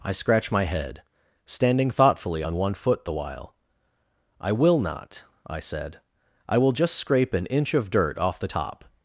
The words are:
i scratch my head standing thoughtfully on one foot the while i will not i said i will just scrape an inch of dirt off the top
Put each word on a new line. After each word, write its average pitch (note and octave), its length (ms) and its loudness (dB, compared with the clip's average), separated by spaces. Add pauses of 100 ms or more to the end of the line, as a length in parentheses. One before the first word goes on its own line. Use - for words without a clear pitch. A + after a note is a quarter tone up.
i G2 80 -4
scratch A2 400 0
my G2 140 2
head D#2 360 -4 (440)
standing B2+ 460 2
thoughtfully F#2 520 2
on D#2+ 140 -2
one F#2+ 180 0
foot - 320 0
the E2 80 -4
while C#2+ 420 -8 (880)
i G2 100 -2
will D3+ 280 4
not - 440 -6 (240)
i D#2 120 -6
said D2+ 400 -8 (480)
i A#2 100 0
will C3 160 4
just D#3+ 220 0
scrape C3 380 0
an F2+ 140 0
inch C#3+ 260 0
of A#2+ 160 0
dirt F2 300 2
off F2+ 200 -2
the - 80 -6
top - 420 -6 (180)